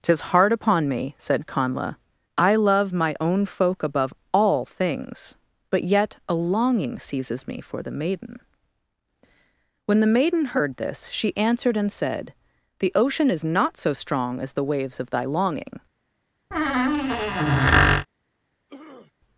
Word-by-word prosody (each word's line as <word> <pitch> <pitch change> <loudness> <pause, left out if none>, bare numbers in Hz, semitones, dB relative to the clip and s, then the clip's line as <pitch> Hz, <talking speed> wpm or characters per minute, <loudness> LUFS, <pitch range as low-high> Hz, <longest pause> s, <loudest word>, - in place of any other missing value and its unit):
"'Tis 170 -2 +3
hard 185 +4 +5
upon 210 -10 +2
me," 135 +2 -4
said 140 +1 -2
Connla; 130 -3 -3 0.4
"I 185 +5 +5
love 200 -2 +3
my 165 -3 0
own 180 +5 +1
folk 185 -2 -1
above 140 -3 -1 0.2
all 205 +1 +3
things; 180 -6 -5 0.3
but - - 0
yet 205 +4 +1
a 175 - -1
longing 200 +7 0
seizes 130 -2 -6
me - - -8
for - - -9
the - - -9
maiden." 195 +10 -5 1.5
When 210 +1 +3
the 220 - +4
maiden 300 +9 +3
heard 145 - -2
this, - - -6
she 215 - -1
answered 235 +2 +1
and 205 -1 0
said: - - -4 0.5
"The 190 -2 0
ocean 270 +7 +3
is 165 -7 -1
not 185 - +1
so - - -1
strong 130 -3 -3
as 135 +1 -7
the 140 - -1
waves 135 -3 -4
of 125 -1 -7
thy 120 - -2
longing. 180 +8 -3
180 Hz, 135 wpm, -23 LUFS, 145-215 Hz, 1.5 s, hard